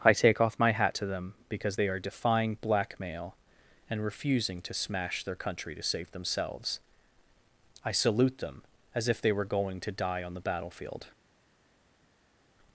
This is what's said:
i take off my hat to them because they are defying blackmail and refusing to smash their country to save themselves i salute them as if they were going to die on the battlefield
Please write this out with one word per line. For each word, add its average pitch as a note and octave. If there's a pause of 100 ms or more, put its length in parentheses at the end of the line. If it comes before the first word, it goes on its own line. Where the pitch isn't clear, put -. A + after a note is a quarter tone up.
i A2+
take A2
off A2+
my A#2
hat G#2
to G2+
them F#2 (160)
because G2+
they G#2
are F#2+
defying A2
blackmail F#2+ (540)
and G#2+
refusing G#2+
to -
smash F2+
their F#2
country E2+
to E2+
save F2
themselves - (1040)
i A2
salute B2
them D2 (300)
as A#2
if A#2+
they A2+
were G2+
going G2
to G#2
die F#2
on F2+
the F2+
battlefield F2 (1700)